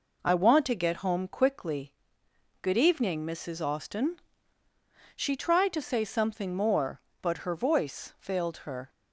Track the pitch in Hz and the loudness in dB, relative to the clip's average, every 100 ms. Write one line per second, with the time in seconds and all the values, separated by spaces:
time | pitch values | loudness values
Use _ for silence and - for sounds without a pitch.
0 | _ _ 180 180 196 302 294 202 170 170 | _ _ 0 4 6 6 2 0 0 0
1 | 190 180 185 - 269 - 175 147 139 _ | -2 -2 -4 2 2 2 -6 -6 -6 _
2 | _ _ _ _ _ _ 185 185 320 320 | _ _ _ _ _ _ 0 4 4 2
3 | 214 156 156 165 - 165 151 151 - 208 | 0 -2 -4 -6 -8 -4 -2 -4 -4 -2
4 | 285 349 _ _ _ _ _ _ _ _ | -2 -4 _ _ _ _ _ _ _ _
5 | - - - 277 - 339 392 330 - 233 | -20 -8 -4 -4 2 4 4 -2 -2 -2
6 | 214 - 220 - 190 185 214 180 139 139 | 0 0 -2 -2 -4 0 2 2 0 -6
7 | _ _ 175 165 180 170 262 311 143 - | _ _ -4 -2 -4 -2 2 2 0 -8
8 | - _ - 185 170 165 - 127 127 _ | -16 _ -4 -2 -2 -4 -8 -8 -10 _
9 | _ | _